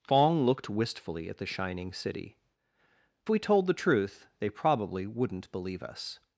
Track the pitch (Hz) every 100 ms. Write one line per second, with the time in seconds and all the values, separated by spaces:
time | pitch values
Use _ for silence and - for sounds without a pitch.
0 | - 135 147 165 123 135 - 104 117 -
1 | - 82 85 - 98 - 95 90 92 95
2 | - - 90 _ _ _ _ _ _ _
3 | _ _ - 220 - 208 185 180 185 120
4 | 98 - - _ 104 - 160 135 98 92
5 | 98 117 127 92 - 95 92 92 58 -
6 | - - _